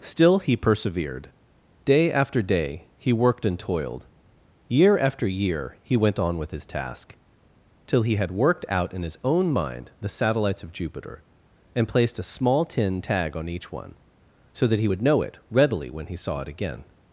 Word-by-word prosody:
Still 175 +4 +5
he 135 -11 +1
persevered. 90 - -1 0.5
Day 155 +4 +6
after 140 -3 +2
day 90 -8 -2
he 125 - +1
worked 120 0 +2
and 90 -4 0
toiled. - - -5 0.6
Year 185 - +6
after 135 - 0
year 95 -4 -3
he - - 0
went 105 -4 +3
on 85 -1 -1
with 75 - -6
his - - -10
task 65 -3 -9 0.7
till 125 - +3
he 110 0 +1
had 100 -3 -1
worked 140 - +2
out 90 -1 -1
in 90 -1 -6
his 80 -1 -7
own 165 +6 +2
mind 65 - -3
the 105 - -4
satellites 105 -2 0
of 85 - -13
Jupiter 85 -3 -9 0.5
and 115 -2 +2
placed 120 +2 +2
a - - -6
small 130 +5 +2
tin 100 - -1
tag 85 -5 -2
on 80 +1 -6
each 85 +1 -9
one, - - -11 0.6
so - - +1
that 110 -2 +2
he 110 - +2
would 95 -1 0
know 145 +3 +4
it - - -7
readily 130 - +3
when 80 +4 -10
he - - -9
saw - - -5
it - - -9
again. - - -7
110 Hz, 185 wpm, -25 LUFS, 90-130 Hz, 0.7 s, Day